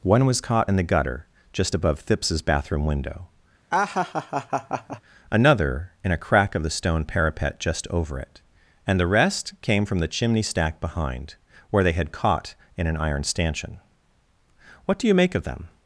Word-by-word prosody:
"One 110 Hz, +8 st, +6 dB
was 130 Hz, -1 st, +3 dB
caught 115 Hz, -4 st, +1 dB
in 100 Hz, -, +3 dB
the 95 Hz, -, +2 dB
gutter -, -, 0 dB, 0.3 s
just -, -, 0 dB
above -, -, 0 dB
Thipps's 80 Hz, -2 st, 0 dB
bathroom 75 Hz, 0 st, 0 dB
window, 75 Hz, +5 st, -4 dB, 2.0 s
another 70 Hz, +8 st, +4 dB
in 95 Hz, -, +1 dB
a 85 Hz, -, +1 dB
crack 100 Hz, -2 st, +3 dB
of -, -, -1 dB
the 80 Hz, -, -3 dB
stone 80 Hz, 0 st, 0 dB
parapet -, -, -1 dB
just -, -, -3 dB
over 85 Hz, -3 st, -3 dB
it, -, -, -15 dB, 0.5 s
and 95 Hz, -2 st, +2 dB
the 85 Hz, -, +2 dB
rest 195 Hz, -, +2 dB
came 105 Hz, -3 st, +2 dB
from 100 Hz, -2 st, -2 dB
the 80 Hz, -2 st, 0 dB
chimney 110 Hz, +7 st, +1 dB
stack 80 Hz, -7 st, -1 dB
behind, 75 Hz, -7 st, -6 dB, 0.4 s
where 100 Hz, -2 st, +4 dB
they 90 Hz, -3 st, +3 dB
had 80 Hz, -3 st, -3 dB
caught -, -, -1 dB, 0.2 s
in 90 Hz, -, -2 dB
an 80 Hz, 0 st, -1 dB
iron 75 Hz, -3 st, -2 dB
stanchion. 80 Hz, -2 st, -2 dB, 1.1 s
What 195 Hz, +1 st, 0 dB
do 240 Hz, -, +2 dB
you 200 Hz, -, +6 dB
make 180 Hz, 0 st, +5 dB
of -, -, 0 dB
them?" 90 Hz, -2 st, -10 dB
90 Hz, 170 wpm, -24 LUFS, 80-105 Hz, 2.0 s, One